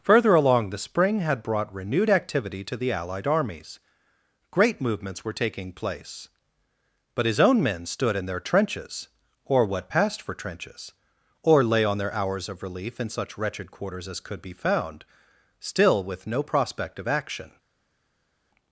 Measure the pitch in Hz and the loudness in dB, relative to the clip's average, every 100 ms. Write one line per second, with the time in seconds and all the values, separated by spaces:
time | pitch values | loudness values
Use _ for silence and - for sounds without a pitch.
0 | - 220 226 170 139 123 104 101 - - | 6 6 8 6 6 4 2 -6 -4 0
1 | 190 214 160 131 113 107 107 98 98 143 | 2 2 -2 -2 -2 -2 -2 -6 -2 0
2 | 220 190 - 143 98 95 98 117 127 92 | 2 2 2 -4 -2 -8 -6 -4 -2 -2
3 | 87 95 135 160 123 80 - - _ _ | -4 -4 0 0 -2 -6 -16 -20 _ _
4 | _ _ _ _ _ - 233 196 123 104 | _ _ _ _ _ 2 2 4 -2 0
5 | 98 92 110 107 113 - 92 90 107 87 | -4 -6 -8 -2 -4 -4 -12 -6 -6 -6
6 | - - - _ _ _ _ _ _ _ | -12 -18 -18 _ _ _ _ _ _ _
7 | _ - 113 107 202 247 127 87 87 - | _ -4 -2 4 4 6 2 -2 -8 -2
8 | 123 101 92 90 - 185 214 92 - - | 0 0 -4 -6 0 2 2 -4 -10 -14
9 | - _ _ _ - 131 104 95 - 160 | -16 _ _ _ 0 2 4 0 -2 0
10 | 208 - - - 98 85 - - - _ | 0 -4 -10 -8 -10 -10 -16 -16 -20 _
11 | _ _ _ _ - 151 117 113 107 101 | _ _ _ _ 4 6 6 4 2 0
12 | 101 110 98 95 95 90 98 90 101 - | -2 -2 -2 -4 -6 -8 -8 -6 -8 -6
13 | 113 - 101 - 107 - 92 - 98 90 | -6 -6 -8 -4 -6 -6 -14 -10 -8 -8
14 | 90 90 - 95 92 87 170 190 82 78 | -10 -12 -10 -10 -10 -6 -2 -2 -4 -12
15 | - _ _ _ _ _ - - 202 110 | -20 _ _ _ _ _ -6 2 4 4
16 | 92 90 - 120 147 147 123 - 87 - | 0 -8 -4 -4 0 -2 -2 -4 -8 -6
17 | 95 147 139 - 90 _ _ _ _ _ | -4 -4 -4 -12 -14 _ _ _ _ _
18 | _ _ _ _ _ _ _ | _ _ _ _ _ _ _